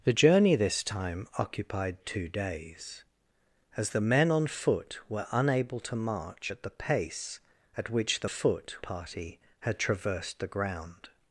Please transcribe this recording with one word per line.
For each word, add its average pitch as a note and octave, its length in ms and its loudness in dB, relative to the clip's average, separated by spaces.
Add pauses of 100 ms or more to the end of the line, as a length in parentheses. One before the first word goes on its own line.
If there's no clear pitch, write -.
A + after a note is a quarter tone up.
The B2 100 4
journey F3+ 420 8
this G#2 280 2
time F#2 440 -4 (100)
occupied G2 680 -4
two F2+ 200 -4
days, E2+ 760 -8 (760)
as G#2+ 140 -2
the A2 100 0
men C3+ 300 6
on D#3 160 2
foot - 600 0
were G#2+ 240 -6
unable B2+ 500 0
to - 140 -8
march G#2+ 560 -6
at - 140 -8
the G#2 80 -6
pace - 720 -4 (360)
at A2 140 -6
which A2+ 300 0
the G#2 80 -4
foot - 580 0
party F2 560 -10 (220)
had - 180 -2
traversed F#2+ 600 -2
the F#2+ 80 -4
ground. F2 640 -6 (220)